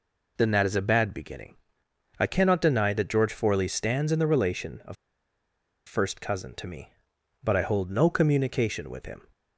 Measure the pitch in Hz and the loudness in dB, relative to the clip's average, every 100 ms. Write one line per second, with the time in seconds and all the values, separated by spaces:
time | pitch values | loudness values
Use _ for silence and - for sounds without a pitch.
0 | _ _ _ - 113 104 98 101 101 113 | _ _ _ 0 2 4 2 0 2 2
1 | 107 85 71 67 - - _ _ _ _ | 2 -4 -10 -14 -14 -20 _ _ _ _
2 | _ _ 104 - 185 180 165 120 101 101 | _ _ 0 2 2 4 2 2 2 0
3 | 101 110 110 - 107 98 92 - 107 131 | 0 2 2 2 2 2 0 -2 -2 -2
4 | 151 160 156 151 95 92 82 62 - 85 | 0 0 2 2 2 -2 -10 -12 -16 -18
5 | _ _ _ _ _ _ _ _ - - | _ _ _ _ _ _ _ _ -6 -2
6 | 98 - - 98 90 - 92 78 67 _ | -2 -4 -6 -6 -6 -12 -12 -12 -16 _
7 | _ _ _ _ 107 98 82 104 92 98 | _ _ _ _ 0 0 0 -2 0 2
8 | 170 - 156 143 135 - 110 - 71 62 | 2 4 2 2 0 -2 -2 -4 -10 -12
9 | - 50 _ _ _ | -12 -14 _ _ _